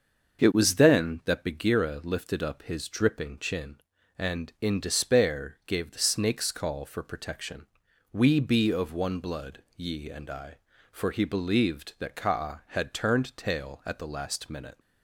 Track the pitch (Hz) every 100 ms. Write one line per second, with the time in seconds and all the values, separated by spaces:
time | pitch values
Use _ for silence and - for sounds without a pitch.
0 | _ _ _ - 113 107 101 90 151 117
1 | 82 82 - 87 92 78 107 117 78 73
2 | 85 90 - 87 78 - - 82 - -
3 | 107 - 76 71 - - 71 71 _ _
4 | _ - 92 87 82 _ 107 98 85 -
5 | - 123 95 73 69 - - 90 82 -
6 | - - 107 120 - - 82 71 71 -
7 | - - - - - 69 - _ _ _
8 | _ 98 127 156 113 117 107 87 85 82
9 | 92 92 90 80 69 - _ - 85 78
10 | 73 76 73 67 71 78 _ _ _ -
11 | 95 95 101 98 87 110 104 73 - _
12 | 73 - 107 85 76 73 _ 95 78 -
13 | 107 123 127 - - 80 67 - - -
14 | 78 73 69 - - 76 58 - _ _